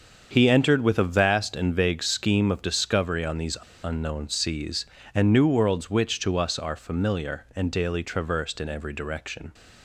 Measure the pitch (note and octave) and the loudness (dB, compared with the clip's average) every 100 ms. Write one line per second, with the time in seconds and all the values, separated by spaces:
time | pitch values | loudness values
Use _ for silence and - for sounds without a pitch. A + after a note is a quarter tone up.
0 | - - - B2 A#2+ B2+ C3+ C#3+ A2+ A2 | -20 -20 0 4 6 6 6 4 4 2
1 | F#2 F#2 G2 G#2 G#2 - F2+ F2 F2+ E2 | 2 4 4 2 -2 -2 0 2 0 0
2 | - - G#2+ G2+ G2+ F2+ F2+ - - G2+ | -4 -2 0 2 2 0 -2 -4 0 0
3 | F2+ E2+ D#2+ D#2+ D#2+ - - - E2+ D#2+ | 0 -4 -4 -4 -6 -8 -14 -10 -6 -4
4 | D#2 D2+ D2+ - F2 D#2 D2+ - - - | -4 -6 -6 -4 -4 -4 -6 -8 -10 -18
5 | - G#2 G#2 A#2 D3+ B2+ G#2 F#2 - G#2+ | -6 2 4 6 4 4 2 0 -2 -2
6 | A2 - G2 F2+ E2+ - D#2+ D#2 - E2+ | -2 -2 -2 0 -2 -4 -6 -8 -4 -2
7 | G#2 F#2+ D2 C#2+ - - F2+ F#2 F2 F2 | 0 -2 -4 -10 -10 -6 -2 -2 -2 -4
8 | E2+ F#2 D#2+ E2 D#2 - D#2 D2+ D2+ C#2+ | -4 -6 -2 -4 -4 -8 -8 -6 -8 -8
9 | D2 D#2 - - E2 - - - | -8 -8 -10 -14 -16 -20 -20 -20